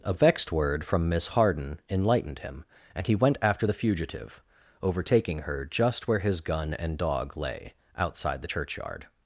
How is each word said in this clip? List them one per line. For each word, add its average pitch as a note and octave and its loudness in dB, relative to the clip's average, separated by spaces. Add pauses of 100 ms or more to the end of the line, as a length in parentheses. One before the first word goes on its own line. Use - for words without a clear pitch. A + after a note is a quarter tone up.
A G2 0
vexed - 4
word D2+ 0
from E2+ 2
Miss E2 2
Harden D#2+ 2 (100)
enlightened F#2+ 0
him, - -10 (300)
and F#2 -4
he A2 4
went B2+ 4
after G#2+ 2
the G#2 0
fugitive, D#2 -2 (400)
overtaking F#2 2
her C#2+ -6
just - 0
where G#2+ 2
his F#2 0
gun D#2 -2
and D#2+ -4
dog C#2 -2
lay, - -6 (240)
outside D#2 -2
the - -10
churchyard. G1+ -8 (180)